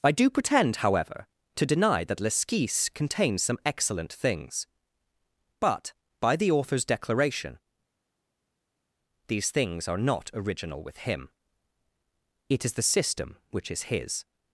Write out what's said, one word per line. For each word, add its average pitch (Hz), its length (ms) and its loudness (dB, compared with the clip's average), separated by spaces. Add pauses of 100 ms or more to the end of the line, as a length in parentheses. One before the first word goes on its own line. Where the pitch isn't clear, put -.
I 143 80 6
do 247 180 6
pretend, 247 480 2
however, 95 500 0 (280)
to 151 100 2
deny 151 400 2
that - 140 -4
"L'Esquisse" - 720 0
contains 143 540 0
some - 220 0
excellent 95 460 -2
things; 82 540 -4 (920)
but, - 340 0 (260)
by 120 160 4
the 190 160 2
author's 139 340 2
declaration, 117 760 -2 (1700)
these 104 240 -2
things 90 360 -2
are 90 100 -2
not 113 360 0
original 90 500 -6
with - 160 -14
him; 71 300 -6 (1200)
it - 160 0
is 120 80 -2
the 113 100 -2
system - 540 -2 (140)
which - 200 -6
is - 120 -8
his. - 420 -6 (280)